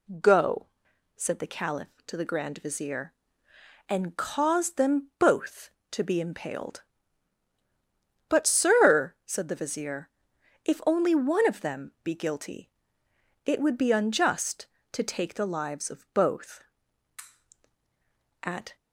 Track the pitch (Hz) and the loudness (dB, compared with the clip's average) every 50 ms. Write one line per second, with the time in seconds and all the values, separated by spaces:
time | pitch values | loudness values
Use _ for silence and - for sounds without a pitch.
0 | _ - 190 165 - 208 196 175 156 - - - - _ _ _ _ _ _ _ | _ -14 -12 2 6 6 6 6 6 2 -2 -4 -8 _ _ _ _ _ _ _
1 | _ _ _ - - - 170 - 156 - - - 175 156 147 143 - _ _ _ | _ _ _ -8 -6 -6 -4 -6 -8 -12 -8 -6 -4 -4 -4 -6 -8 _ _ _
2 | _ - - 165 170 - 175 156 147 147 147 - - 151 147 - 156 143 143 127 | _ -10 -6 -6 -4 -4 -4 -4 -4 -6 -10 -8 -8 -8 -6 -6 -6 -6 -6 -6
3 | 139 170 _ _ _ _ _ _ _ _ - - - - - _ _ - 202 185 | -8 -10 _ _ _ _ _ _ _ _ -20 -20 -20 -20 -20 _ _ -4 -2 -2
4 | 185 170 - - - - - - 294 311 330 349 339 - - - 262 277 285 285 | -2 -4 -6 -8 -8 -4 0 0 2 2 2 2 0 -2 0 0 2 2 2 0
5 | 277 _ _ _ 359 - 170 - - - - - - - _ _ _ _ - - | -2 _ _ _ 4 6 6 4 -2 -12 -18 -20 -20 -20 _ _ _ _ -6 -6
6 | 185 170 185 170 165 170 165 - - 151 - - - - - - _ _ _ _ | -2 -2 -2 -2 -2 -4 -8 -10 -10 -8 -8 -8 -10 -10 -14 -16 _ _ _ _
7 | _ _ _ _ _ _ _ _ _ _ _ _ _ _ _ _ _ _ _ _ | _ _ _ _ _ _ _ _ _ _ _ _ _ _ _ _ _ _ _ _
8 | _ _ _ _ _ _ 311 302 311 - - - - 349 440 494 392 208 151 151 | _ _ _ _ _ _ 2 2 2 2 0 2 4 6 6 8 8 8 8 6
9 | 135 - _ _ _ - - - 175 147 170 - 160 139 - 156 147 147 139 143 | 2 -2 _ _ _ -8 -6 -6 -4 -6 -6 -8 -6 -8 -8 -8 -8 -8 -8 -8
10 | 160 _ _ _ _ _ _ _ _ _ _ _ _ - 302 - - - 320 339 | -10 _ _ _ _ _ _ _ _ _ _ _ _ -2 -2 0 2 0 2 2
11 | 339 349 330 294 254 269 330 403 453 403 - - - 151 135 135 139 - _ _ | 2 2 2 2 2 2 2 2 2 2 0 -2 -6 -6 -6 -6 -12 -16 _ _
12 | _ 165 165 165 170 156 151 143 - - - - - _ _ _ _ _ _ _ | _ -8 -6 -4 -4 -4 -4 -4 -8 -12 -14 -16 -16 _ _ _ _ _ _ _
13 | _ _ _ _ _ _ _ _ _ - 294 - 277 302 247 247 269 240 220 214 | _ _ _ _ _ _ _ _ _ -2 0 2 2 0 0 0 2 2 2 2
14 | 208 220 220 - 349 - - - - - - - - _ _ _ _ _ - - | 2 0 0 0 0 0 0 -2 -6 -8 -8 -12 -16 _ _ _ _ _ -6 -6
15 | 226 - - - 180 170 - - 208 190 170 156 151 147 147 143 - - 147 - | -6 -4 -4 -4 -6 -4 -4 -6 -4 -4 -4 -4 -4 -6 -6 -8 -8 -10 -10 -12
16 | _ _ _ 202 185 147 - - - - - - - _ _ _ _ _ _ _ | _ _ _ 4 4 4 2 -2 -12 -18 -20 -20 -20 _ _ _ _ _ _ _
17 | _ _ _ - - - _ _ _ _ - _ _ _ _ _ _ _ _ _ | _ _ _ -20 -20 -20 _ _ _ _ -20 _ _ _ _ _ _ _ _ _
18 | _ _ _ _ _ _ _ _ - 180 180 180 - - - _ _ _ | _ _ _ _ _ _ _ _ -8 -8 -8 -8 -12 -14 -20 _ _ _